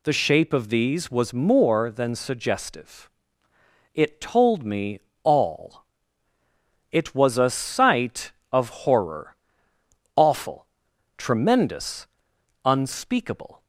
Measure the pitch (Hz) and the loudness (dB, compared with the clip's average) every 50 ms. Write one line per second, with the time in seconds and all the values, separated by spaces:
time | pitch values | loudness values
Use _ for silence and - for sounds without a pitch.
0 | _ 151 143 - - - 143 156 160 - - 135 113 107 117 113 117 127 143 175 | _ -2 -2 -2 2 2 2 2 2 2 -2 -4 -2 0 0 0 0 0 -2 -4
1 | 160 - 131 120 120 - - 120 139 196 254 277 214 123 110 107 113 117 107 120 | -6 -4 -2 -2 -2 -2 -2 -2 0 2 4 4 4 4 2 0 -2 -4 -4 -6
2 | 120 120 120 - - - 135 117 - 120 101 - - - - 78 73 _ - - | -4 -4 -4 -8 -8 -8 -8 -4 -2 -2 -2 -2 -4 -14 -16 -18 -20 _ -20 -20
3 | - _ _ _ _ _ _ _ _ _ _ _ _ _ _ _ _ _ _ - | -20 _ _ _ _ _ _ _ _ _ _ _ _ _ _ _ _ _ _ 0
4 | 151 - _ _ - - - 240 247 240 226 170 120 104 104 101 101 101 104 95 | 0 0 _ _ -16 0 2 4 4 4 2 0 -4 -4 -4 -2 -4 -6 -8 -10
5 | _ _ _ _ _ 151 147 143 110 82 78 - 87 - - - _ _ _ _ | _ _ _ _ _ 2 4 4 2 0 -4 -12 -18 -20 -20 -20 _ _ _ _
6 | _ _ _ _ _ _ _ _ _ _ _ _ _ _ _ _ _ _ - 165 | _ _ _ _ _ _ _ _ _ _ _ _ _ _ _ _ _ _ -2 -2
7 | 156 - - 135 139 135 113 123 127 127 - - - - - - 262 254 143 120 | -2 0 2 4 4 4 4 2 2 2 0 -4 -10 -6 2 4 4 4 4 2
8 | 123 117 _ - - - _ _ _ _ - 131 123 113 - - - 143 131 113 | -2 -4 _ -14 -16 -16 _ _ _ _ 0 0 0 -2 -10 -6 0 2 2 2
9 | 95 80 78 76 - - _ _ _ _ _ _ _ _ _ _ _ _ _ _ | 2 -2 -8 -12 -14 -16 _ _ _ _ _ _ _ _ _ _ _ _ _ _
10 | _ _ _ - 156 156 139 - - - 73 - _ _ _ _ _ _ _ _ | _ _ _ 2 2 2 2 -2 -6 -12 -14 -14 _ _ _ _ _ _ _ _
11 | _ _ _ - - - 123 110 123 208 247 254 185 107 80 71 - - - - | _ _ _ -12 -4 -2 -2 0 2 2 2 2 2 0 -4 -8 -10 -12 -14 -14
12 | - _ _ _ _ _ _ _ _ _ _ _ _ 131 135 135 135 127 - - | -18 _ _ _ _ _ _ _ _ _ _ _ _ 2 2 2 0 -4 -6 -12
13 | - _ 247 247 - - 104 - - - - _ _ | -8 _ -6 -4 -4 -6 -10 -10 -12 -20 -20 _ _